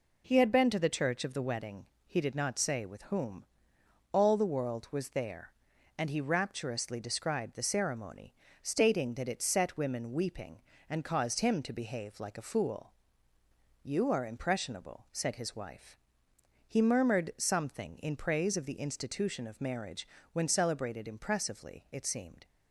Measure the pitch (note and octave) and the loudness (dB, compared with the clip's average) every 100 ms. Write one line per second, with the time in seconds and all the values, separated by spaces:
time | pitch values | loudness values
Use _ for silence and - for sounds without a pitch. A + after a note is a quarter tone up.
0 | _ _ - B3+ A#3+ B3+ B3+ G3+ D#3+ - | _ _ 4 6 8 6 6 4 2 2
1 | C3+ A#2+ C#3 C3+ B2+ A#2 G#2+ G2+ - _ | 0 0 -4 -2 -2 -4 -6 -12 -16 _
2 | _ F3+ C#3+ C#3 C#3+ - - C3 G2 G#2 | _ 0 0 0 -2 0 0 0 -4 -12
3 | - G3+ A#2+ F#2 - _ _ _ _ _ | -4 -2 -2 -8 -16 _ _ _ _ _
4 | _ F#3+ G#3 G#3+ G#3 C3+ B2 A#2 - C#3+ | _ 6 6 6 4 2 0 -4 -4 -6
5 | C3 C#3 A2+ E2+ - _ _ _ _ - | -2 -4 -4 -8 -16 _ _ _ _ -6
6 | D#3+ D3 C#3 E3+ G3 - C#3+ A#2 - A#2+ | -2 -2 2 0 0 -4 -4 -4 -4 -6
7 | A#2 - E3 C#3+ A2 - B2 G3+ F#3 A#2+ | -4 -2 -2 -2 -4 -4 0 0 0 -4
8 | G2 G1+ - _ - - - - A3 F#3+ | -8 -12 -18 _ -20 -12 -4 4 6 6
9 | B2 A#2+ B2 A2+ - G3 F3+ - C#3 B2 | 0 -4 -4 -2 0 2 2 0 -2 -2
10 | A#2 C#3 F#3 - - - _ - _ D#3+ | -2 -2 -2 -4 -14 -16 _ -20 _ -4
11 | - E3 A#2+ - A#3 G3 C3 A#2+ A2 A#2 | 0 0 2 2 2 2 -2 -6 -6 -6
12 | G#2 - G#2 A2+ - A3+ D#3 G#2 - _ | -8 -8 -10 -10 -2 0 0 -2 -10 _
13 | _ _ _ _ _ _ _ _ - C#3+ | _ _ _ _ _ _ _ _ -2 0
14 | C4+ D#3+ A#2 A#2 - F#3+ - G2+ D2 - | 2 2 0 -4 0 0 -2 -8 -10 -16
15 | - - C#3+ A#2 A2+ A2 F#2 - - - | -12 -4 -4 -4 -10 -8 -12 -14 -20 -20
16 | _ _ _ _ _ _ _ A3 A3+ B3 | _ _ _ _ _ _ _ 4 6 6
17 | C4 G3 D#3+ - - F3+ D3 - E2 - | 6 4 0 -4 0 0 0 -6 -10 -6
18 | D#3 D3 - D3+ F#3+ F#3+ C#3 - C#3+ - | -6 -2 0 2 2 -2 -4 -4 -4 -4
19 | C3 - G3+ - A2+ G#2+ C3+ B2 G2+ F2 | -8 -2 -2 -2 -10 -4 -4 -4 -6 -10
20 | - - _ E3 E3 - E3+ D3 B2 A2+ | -12 -20 _ -2 2 2 2 2 -2 -4
21 | A2 G#2+ - G#3 - G2+ - - _ C#3 | -10 -10 -2 -2 -2 -8 -14 -16 _ -6
22 | - B2 F2 C2 - _ _ | -4 -6 -8 -18 -20 _ _